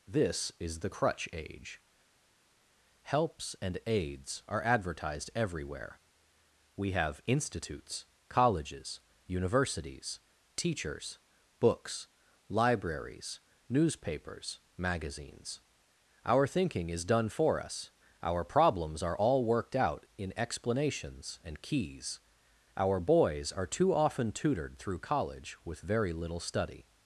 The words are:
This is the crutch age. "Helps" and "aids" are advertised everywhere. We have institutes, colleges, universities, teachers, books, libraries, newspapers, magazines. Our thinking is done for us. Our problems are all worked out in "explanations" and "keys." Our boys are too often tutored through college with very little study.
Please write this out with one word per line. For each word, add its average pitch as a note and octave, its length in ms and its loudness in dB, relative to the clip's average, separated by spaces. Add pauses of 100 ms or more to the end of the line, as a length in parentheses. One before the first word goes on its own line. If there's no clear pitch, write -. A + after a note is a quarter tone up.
This G2+ 520 2
is E2 200 -4
the G2 100 -4
crutch - 460 0
age. - 480 -12 (1200)
"Helps" - 580 0
and F#2 240 -4
"aids" D2 640 -2
are G#2 160 -2
advertised F2+ 720 0
everywhere. C#2+ 640 -4 (800)
We G2 160 0
have D#2 340 0
institutes, - 760 -4 (240)
colleges, F2+ 720 2 (240)
universities, F#2 960 -2 (380)
teachers, - 640 -4 (400)
books, - 500 2 (400)
libraries, F#2 920 0 (280)
newspapers, - 920 0 (180)
magazines. D#2+ 840 -6 (640)
Our C3+ 240 4
thinking A2+ 440 0
is E2+ 140 -2
done A2+ 260 4
for C#3 300 2
us. - 300 -10 (300)
Our F2 240 0
problems F2+ 560 4
are F2 160 0
all B2+ 300 4
worked A2+ 300 2
out F#2 300 0 (120)
in F#2+ 180 -6
"explanations" A#2 1080 -2
and D#2 160 -10
"keys." C#2+ 580 -4 (560)
Our F#2+ 240 2
boys F2 540 4
are F#2 140 -2
too F#3 260 2
often C#3+ 400 2
tutored D#2+ 440 -2
through F2+ 220 -4
college D#2 640 -4
with D#2+ 160 -8
very G2+ 320 0
little E2 300 -4
study. - 460 -4 (180)